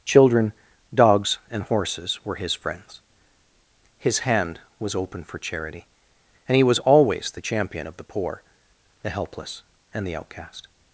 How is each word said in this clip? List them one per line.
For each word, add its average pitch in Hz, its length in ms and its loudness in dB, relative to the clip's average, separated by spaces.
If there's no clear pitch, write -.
Children, 117 480 6
dogs 107 460 4
and 110 140 -8
horses 90 600 -4
were 98 120 -8
his 90 180 -6
friends. - 480 -10
His - 220 0
hand 95 400 0
was 104 160 -6
open 92 280 -6
for - 140 -14
charity, 80 500 -10
and 127 80 2
he 135 80 6
was 123 160 4
always 135 520 4
the - 100 -16
champion 92 460 -4
of 80 100 -12
the - 80 -16
poor, 87 380 -6
the - 80 -6
helpless - 520 -8
and 98 120 -6
the 85 100 -6
outcast. - 520 -14